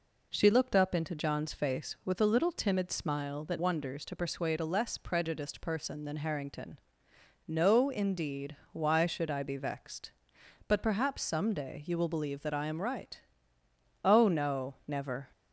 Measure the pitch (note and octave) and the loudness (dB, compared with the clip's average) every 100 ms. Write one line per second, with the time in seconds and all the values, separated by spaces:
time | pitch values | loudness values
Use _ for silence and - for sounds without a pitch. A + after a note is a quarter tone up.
0 | _ _ _ - G#3 A3+ B3 G3 F#3 E3+ | _ _ _ 4 6 6 4 4 4 2
1 | E3 D#3+ D#3 D3+ D#3 - C#3+ C3 - - | -2 -2 -2 0 -2 -2 -2 -2 -6 -8
2 | - F#3 G#3+ A3+ E4+ - G#3 F#3+ F3+ - | -4 2 4 4 2 0 0 0 -2 -4
3 | - D3 C#3+ C#3+ D#3 E3+ F3+ E3 C3+ C#3 | -2 -2 -2 -6 -4 -2 0 0 -4 -8
4 | - F3+ F3 - D#3+ D#3+ D#3+ F#3 A#3 - | -10 -6 -6 -2 -2 -2 0 -2 -2 -8
5 | - F3 E3 D3+ D3 - - D#3+ - D3+ | -2 -2 -2 -4 -6 -6 -6 -4 -6 -8
6 | D3+ D3+ D#3 D3+ C#3 - B2 C#3+ _ _ | -6 -4 -4 -4 -6 -8 -12 -14 _ _
7 | _ - - _ - D#3+ F3+ A3+ C#4 - | _ -20 -20 _ -4 2 6 6 4 0
8 | G3 F3 D3+ C#3 C#3+ D3 - E3+ D3+ D#3+ | -2 0 -4 -4 -8 -12 -12 -2 2 4
9 | E3+ - D#3+ C#3+ C3+ C#3 C#3 G#2+ - - | 2 0 -2 -2 -2 -4 -4 -6 -12 -14
10 | - _ _ _ - - - G#3 A3+ G3+ | -16 _ _ _ -20 -20 0 0 2 0
11 | C#4 - - D#3+ G#3+ F3 C3+ C#3+ D3 E3+ | -2 -2 -4 0 0 -2 -4 -8 -4 0
12 | E3+ D#3+ D3 C#3 D#3 D3 D3+ D#3+ G#3 C4+ | 0 0 -2 -4 -4 -2 -2 -2 -4 -4
13 | - - _ _ _ _ _ _ _ _ | -10 -18 _ _ _ _ _ _ _ _
14 | F#3+ A3 A3 D#3+ D3 C#3 C3 - - C#3+ | 6 8 8 4 2 0 -4 -10 -4 -4
15 | C#3 B2+ C3+ _ _ | -2 -6 -6 _ _